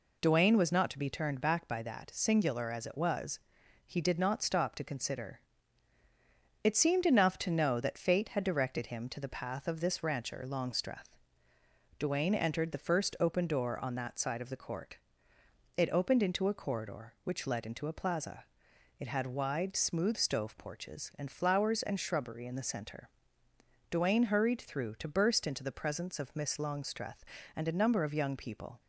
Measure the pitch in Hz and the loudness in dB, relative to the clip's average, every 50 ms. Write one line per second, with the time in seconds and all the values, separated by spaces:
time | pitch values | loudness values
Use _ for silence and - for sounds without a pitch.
0 | _ _ _ _ - 160 156 160 175 208 233 214 175 160 175 180 185 - - 139 | _ _ _ _ 4 6 6 8 8 6 6 6 6 4 4 2 2 0 -2 -4
1 | 143 135 - - 160 147 143 131 147 151 165 170 - - 120 117 113 113 110 - | -4 -4 -2 -2 -2 -2 -2 0 2 2 0 0 0 -4 -6 -4 -4 -6 -8 -8
2 | - - - - - - 220 220 185 156 117 120 117 117 117 117 110 - - 131 | -12 -12 -6 -2 2 4 4 6 4 4 0 0 -2 -2 -4 -4 -6 -6 -4 -2
3 | 165 175 139 - - 143 - - _ _ _ _ _ _ _ _ _ _ - 175 | 0 0 0 -2 -4 -6 -8 -10 _ _ _ _ _ _ _ _ _ _ -4 0
4 | 147 180 170 165 185 196 220 - - - - 175 - - - - 135 - 151 131 | 0 2 2 2 2 0 0 0 -2 0 0 0 0 0 -4 -8 -6 -6 -6 -6
5 | - - 139 123 110 95 117 - _ _ _ _ _ _ _ _ _ _ _ _ | -4 -4 -4 -6 -6 -10 -12 -16 _ _ _ _ _ _ _ _ _ _ _ _
6 | _ _ _ _ _ _ _ _ _ _ _ _ _ 214 214 - - 320 359 370 | _ _ _ _ _ _ _ _ _ _ _ _ _ 2 2 4 4 4 4 4
7 | 349 349 269 220 185 185 - - - 185 165 160 156 139 123 120 127 127 - - | 6 6 6 8 6 6 4 0 -2 0 2 4 4 4 2 2 0 -2 -4 0
8 | - - 180 190 220 - - 202 185 196 165 147 131 127 - - 117 - 120 113 | 2 4 4 4 2 0 -2 -2 0 0 2 2 0 0 -2 -6 -4 -4 -6 -6
9 | 117 127 - 147 139 127 - - 135 123 127 139 - - 165 160 160 180 - - | -6 -8 -6 -8 -8 -8 -8 -8 -6 -6 -6 -4 -4 -4 -2 0 0 0 0 0
10 | - 160 147 123 110 - - - - 131 139 135 127 127 117 - - - - - | -2 -2 -2 -2 -4 -6 -8 -8 -6 -4 -2 -2 -2 -2 -2 -4 -6 -6 -10 -10
11 | - _ - _ _ _ _ _ _ _ _ _ _ _ _ _ _ _ - _ | -14 _ -20 _ _ _ _ _ _ _ _ _ _ _ _ _ _ _ -8 _
12 | 160 143 143 143 151 180 214 - - 160 151 170 160 165 - - - - 170 190 | -2 -2 0 0 2 2 2 2 0 0 0 0 -2 -2 -4 -6 0 2 2 2
13 | 202 - - - 170 165 - 180 175 156 156 131 123 120 113 - - 131 123 123 | 2 -2 -2 0 0 2 2 0 0 0 0 0 0 0 -2 -2 -4 -4 -4 -4
14 | 123 120 - - - 139 120 117 123 127 131 - - - 113 90 - _ - - | -4 -6 -6 -4 -4 -2 -2 -4 -6 -8 -8 -10 -6 -8 -8 -8 -8 _ -18 -20
15 | _ _ _ _ _ _ _ _ _ _ _ _ _ _ _ - 170 - - 175 | _ _ _ _ _ _ _ _ _ _ _ _ _ _ _ 0 0 2 2 0
16 | 180 - 262 247 214 180 180 - 190 196 208 - - 151 123 113 110 104 98 104 | 4 4 4 4 4 2 0 0 0 0 0 -2 -4 -4 -2 -2 -4 -6 -10 -12
17 | 110 113 _ _ _ 170 180 - - 139 123 117 - 113 117 - 147 151 156 - | -14 -16 _ _ _ -6 -4 -4 -2 -2 -2 -2 -2 -6 -6 -4 -4 -6 -6 -2
18 | - 185 175 160 - 98 92 - - _ _ _ _ _ _ _ _ _ _ _ | -2 -2 -2 -2 -4 -6 -10 -12 -16 _ _ _ _ _ _ _ _ _ _ _
19 | - 117 127 139 127 127 123 143 135 135 139 156 185 196 - - - - - 165 | -6 -4 -2 -2 -2 -2 -2 -2 -2 -2 0 -2 -2 -2 -2 -4 -2 -2 0 0
20 | 170 208 233 - - - - 113 107 113 - - - 98 92 - - - - - | 0 0 0 0 -2 0 0 0 0 -2 -8 -12 -12 -12 -10 -10 -12 -12 -10 -12
21 | - - - - 143 135 - - 180 180 185 196 208 220 226 214 - - 202 185 | -12 -12 -10 -10 -10 -10 -4 0 2 2 4 4 2 2 0 -2 -2 -4 -4 -4
22 | - - 175 151 123 120 117 117 120 123 123 131 127 - - 107 104 - - - | -2 -2 -2 -2 -2 -4 -10 -8 -8 -6 -6 -6 -6 -4 -6 -6 -8 -8 -12 -14
23 | - - _ _ _ _ _ _ _ _ _ _ _ _ _ _ _ _ - 170 | -16 -18 _ _ _ _ _ _ _ _ _ _ _ _ _ _ _ _ 0 2
24 | 175 185 208 233 240 202 208 208 220 233 247 233 - - - 143 123 110 110 _ | 2 4 6 4 4 4 4 4 4 4 0 -2 -6 -8 -4 -4 -4 -4 -4 _
25 | - 151 147 190 202 233 226 - - 160 135 - 131 135 - - - 151 151 170 | -8 0 2 4 4 4 4 2 0 -2 -4 -4 -6 -6 -6 -4 -4 -4 -2 -2
26 | 175 180 - - 143 - _ 151 151 - - - 151 147 143 143 135 - - - | -6 -6 -6 -6 -8 -6 _ -4 -4 -4 -4 -4 -4 -4 -4 -4 -6 -8 -8 -8
27 | 107 113 - _ - - - - - - - - 160 165 160 180 208 233 240 196 | -8 -10 -10 _ -18 -18 -16 -16 -18 -10 -6 -2 -2 0 4 4 4 6 6 4
28 | 156 147 147 151 147 139 139 - - 117 104 _ 98 - - - _ | 2 2 2 2 2 2 0 -4 -6 -8 -8 _ -8 -10 -10 -12 _